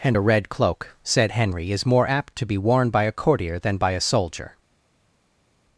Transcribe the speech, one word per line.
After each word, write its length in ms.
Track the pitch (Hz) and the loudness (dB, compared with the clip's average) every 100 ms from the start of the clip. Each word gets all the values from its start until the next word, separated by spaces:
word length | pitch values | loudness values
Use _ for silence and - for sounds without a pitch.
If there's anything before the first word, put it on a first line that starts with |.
"And 140 | 139 | 2
a 60 | 107 | 2
red 280 | 101 110 98 | 4 2 0
cloak," 460 | - 104 - - _ | -2 0 0 -12 _
said 300 | - - 107 | -2 0 2
Henry, 400 | 107 107 87 87 | 2 -2 -2 -4
"is 120 | 101 | -2
more 220 | 127 123 123 | 2 2 2
apt 300 | 139 - - | -2 -4 -10
to 80 | |
be 120 | 110 98 | -4 -2
worn 320 | 104 127 123 | 2 2 2
by 140 | 107 | 2
a 80 | 107 | 0
courtier 480 | - - 131 85 87 | 0 0 0 -2 -4
than 180 | 110 98 | -2 0
by 140 | 92 | 0
a 100 | 92 | 0
soldier. 540 | - 120 87 - - _ _ _ _ _ _ _ _ _ _ _ _ | 0 0 -2 -8 -16 _ _ _ _ _ _ _ _ _ _ _ _